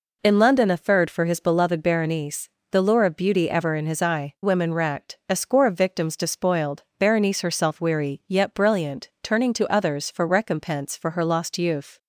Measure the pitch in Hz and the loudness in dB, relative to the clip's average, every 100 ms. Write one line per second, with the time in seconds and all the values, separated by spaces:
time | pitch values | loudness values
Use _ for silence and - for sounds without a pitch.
0 | _ _ 208 208 226 269 214 175 - 196 | _ _ 2 6 6 6 2 0 2 2
1 | 170 - 170 170 180 170 175 170 170 165 | 2 -2 -2 0 0 2 0 0 0 0
2 | 160 160 147 - - _ _ 190 190 233 | -2 -4 -6 -10 -14 _ _ 0 2 2
3 | 196 151 185 190 165 170 165 156 156 160 | 2 0 0 2 0 0 -2 -4 -4 -2
4 | 170 160 143 _ 196 185 165 165 160 143 | -2 -2 -6 _ 0 0 0 -2 -2 -4
5 | - - - 185 - 262 262 175 185 - | -12 -20 -6 -4 0 2 2 2 -2 0
6 | 160 - 165 - 185 175 147 143 _ _ | -4 -4 -6 -2 0 0 -2 -6 _ _
7 | 196 220 202 196 175 - 160 - 165 156 | 2 2 0 -2 -4 -2 -2 -2 -2 0
8 | 143 139 _ 190 196 - 202 208 147 135 | -2 -6 _ -2 0 0 2 2 -4 -8
9 | - _ - 220 254 226 202 208 180 143 | -14 _ -4 0 0 0 0 0 0 -4
10 | - - 165 190 - 185 - 147 143 - | -8 -4 0 0 0 -6 -4 -6 -6 -6
11 | 165 175 165 165 170 - 170 151 - - | -6 -2 0 0 -2 -4 -2 -2 -6 -20